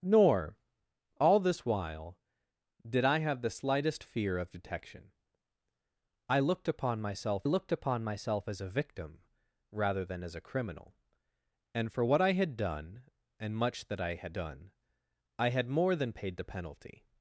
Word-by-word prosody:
Nor, 180 - +6 0.6
all 165 +9 +8
this 180 -7 +1
while, 85 -6 -3 0.7
did 125 +2 +2
I 145 +4 +6
have 150 -5 -1
the 115 - 0
slightest 140 +5 0
fear 100 -5 -2
of 90 0 -4
detection. 90 -1 -11 1.2
I 135 +2 +5
looked 180 +7 +1
upon 125 -8 0
myself 100 +1 -2
looked 180 +7 +1
upon 130 -8 0
myself 105 0 -3
as 100 -2 -6
a 95 - -5
victim 95 - -5 0.5
rather 100 -3 0
than 90 -1 -7
as 85 -1 -9
a 85 - -9
criminal, 130 -5 -6 0.8
and 115 -1 -1
for 120 -2 +1
what 145 +7 +6
I 190 +1 +6
had 185 -9 +1
done, 95 +3 -5 0.3
and 110 0 -5
much 120 +2 -1
that 105 -2 -5
I 85 -1 -1
had 85 -1 -9
done, 80 +1 -8 0.7
I 120 +1 +4
had 125 -1 +1
more 175 +6 +4
than 135 -8 -1
paid 95 -4 -7
the 95 - -6
penalty. 90 -6 -12
115 Hz, 160 wpm, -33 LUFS, 95-140 Hz, 1.2 s, all